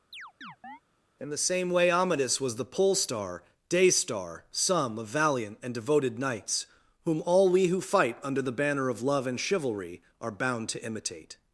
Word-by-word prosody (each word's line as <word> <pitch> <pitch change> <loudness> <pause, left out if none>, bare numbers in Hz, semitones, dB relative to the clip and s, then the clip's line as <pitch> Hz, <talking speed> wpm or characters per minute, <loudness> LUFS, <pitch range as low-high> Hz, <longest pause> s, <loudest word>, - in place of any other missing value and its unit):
In - - -11
the 150 0 -7
same 180 0 +1
way 175 0 +4
Amadis 165 -8 +2
was 130 -4 -3
the - - -5
pole 195 0 +1
star, 100 - -2 0.2
day 180 +1 +6
star, 90 - 0
sum 110 - +1
of 115 -1 -9
valiant 125 -6 0
and 125 -1 -8
devoted 125 0 0
knights, 125 -7 -2 0.4
whom 160 -2 -1
all 185 +2 +6
we 185 +1 +5
who 180 +1 0
fight 185 -10 +2
under 135 0 -2
the 135 -1 -4
banner 145 -1 0
of 125 -2 -4
love 140 0 0
and 125 -2 -4
chivalry 115 - -3 0.2
are 115 0 -6
bound 115 +1 -3
to - - -5
imitate. 110 -3 -8
135 Hz, 170 wpm, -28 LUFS, 115-175 Hz, 0.4 s, day